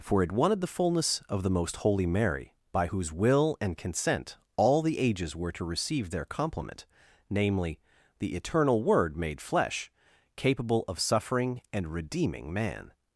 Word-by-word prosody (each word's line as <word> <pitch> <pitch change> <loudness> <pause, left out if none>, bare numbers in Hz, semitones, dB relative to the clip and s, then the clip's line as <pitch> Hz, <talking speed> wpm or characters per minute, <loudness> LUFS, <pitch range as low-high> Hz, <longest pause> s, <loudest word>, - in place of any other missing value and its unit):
For 100 -2 +3
it 90 - -3
wanted 185 - +3
the 180 - -3
fullness 170 -3 +2
of 100 -1 -2
the 100 - 0
most 85 -2 0
holy 100 -3 +2
Mary, 85 - 0 0.2
by 90 -2 +2
whose 90 -3 -4
will 135 - +4
and 95 -6 -2
consent - - -2 0.2
all 145 +5 +6
the 160 0 0
ages 95 - 0
were 85 +1 -4
to 90 - -7
receive 90 - -2
their - - -4
complement, - - -6 0.4
namely 100 -5 0 0.4
the - - -4
eternal 125 - +2
Word 80 -8 +3
made 80 -4 -4
flesh, - - -1 0.4
capable 120 -4 +1
of 95 -3 -7
suffering 125 +5 +1
and 90 -7 -4
redeeming 80 0 -3
man. 105 0 -4
100 Hz, 160 wpm, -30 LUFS, 85-125 Hz, 0.4 s, all